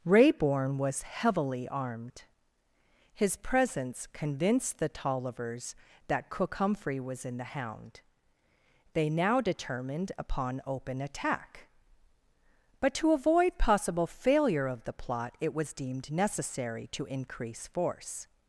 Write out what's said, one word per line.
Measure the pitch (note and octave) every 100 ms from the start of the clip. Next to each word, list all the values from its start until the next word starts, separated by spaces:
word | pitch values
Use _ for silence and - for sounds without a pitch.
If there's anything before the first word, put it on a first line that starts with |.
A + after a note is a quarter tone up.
Rayborn | E3+ G#3 C#4+ D#4+ D3 C#3 C3+ C#3
was | C3+ -
heavily | - - A#3 F3+ C3+ B2+ B2
armed. | C#3 B2+ A2+ A#2+ - - _ _ _ _ _ _ _ _
His | - G3+ -
presence | - C4 B3+ - B2+ - -
convinced | - D#3 C#3 F3+ B3+ - -
the | D#3
Tollivers | - C#3 C3 B2+ A#2+ A#2 A#2 - - - - -
that | C#3 -
Cook | - F3+
Humphrey | - G3 G#3 D3+ C3+
was | B2+ B2+ B2+
in | B2
the |
hound; | B2 D3 A#2 A2 A2+ - _ _ _ _ _ _ _ _ _
they | D#3+ D3+
now | D#3+ F#3+ B3+
determined | A3 E3 - B2 C3 D3 F#3+ -
upon | - - B2+ C3 -
open | C3 C3+ C3
attack. | C#3+ - D4+ - - - - _ _ _ _ _ _ _ _ _ _ _
But | C4+
to | - D#4
avoid | D#4 D#4 E4+ F4+ -
possible | - G#3 - F3 E3
failure | - B3+ D4 C#4+ D3+ C3+
of | B2 -
the |
plot | - - A#2+ A#2+ -
it | D#3+
was | C#3+ D3+
deemed | - C3 C3 C3
necessary | D#3 G#3 - - - A#2+ A2+ -
to | -
increase | - C3+ B2+ - A#2 A2+ -
force. | - E3 - - - - _